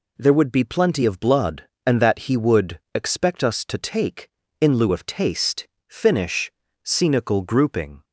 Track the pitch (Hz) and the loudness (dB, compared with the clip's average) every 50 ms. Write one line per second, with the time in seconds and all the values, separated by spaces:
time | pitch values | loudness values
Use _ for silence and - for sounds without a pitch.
0 | _ _ _ - 117 139 143 151 156 127 113 131 123 _ - 175 180 180 160 147 | _ _ _ 0 2 4 4 4 2 2 2 0 0 _ 0 0 0 0 2 2
1 | 123 110 95 - - 117 135 143 110 82 78 - - _ _ _ _ 127 123 117 | 0 0 0 0 0 2 2 2 2 -2 -6 -8 -18 _ _ _ _ 0 2 4
2 | 117 113 - - - - 131 120 107 117 113 107 98 85 87 - _ _ _ 113 | 4 2 2 0 -2 -4 -4 -2 2 2 2 2 2 -2 -10 -16 _ _ _ -8
3 | - - - - - 180 175 - 147 120 107 - - - - - - - - 220 | -6 -6 -4 -2 -2 -2 -2 0 -2 -2 -2 -4 -8 -8 -8 -8 -8 -6 -4 -4
4 | 196 - _ - - _ _ _ _ _ _ _ 156 151 135 117 117 101 90 - | -4 -4 _ -10 -20 _ _ _ _ _ _ _ 2 2 4 4 2 2 0 -2
5 | - - - - 196 117 85 - - - - - - _ _ _ _ _ - - | -4 -12 -6 -4 -2 -2 -2 -2 -4 -6 -6 -8 -14 _ _ _ _ _ -16 0
6 | - 220 175 110 87 82 - - - - _ _ _ _ _ _ _ - - - | 0 2 2 2 -2 -2 -4 -6 -6 -8 _ _ _ _ _ _ _ -8 -2 0
7 | 180 165 139 123 - - 107 98 92 90 110 127 147 143 - 98 76 71 73 71 | 0 2 2 0 0 0 -2 -2 -2 0 2 2 2 2 -2 -8 -8 -8 -14 -20
8 | _ _ | _ _